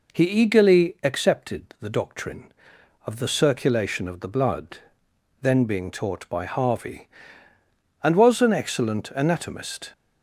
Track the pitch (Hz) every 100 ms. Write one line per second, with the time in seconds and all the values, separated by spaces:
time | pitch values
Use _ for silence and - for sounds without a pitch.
0 | _ - 175 208 233 220 202 180 170 -
1 | 139 - 196 - - - - - 107 120
2 | - - - - - _ - _ _ _
3 | - 113 127 - 151 127 139 117 101 -
4 | 90 90 98 131 131 76 80 - _ _
5 | _ _ _ _ 135 131 113 98 92 -
6 | 107 90 - 87 90 - 127 113 - -
7 | - - - - _ _ _ _ _ _
8 | 151 170 240 233 240 175 - - 110 107
9 | - 139 151 170 - - - - - _
10 | _ _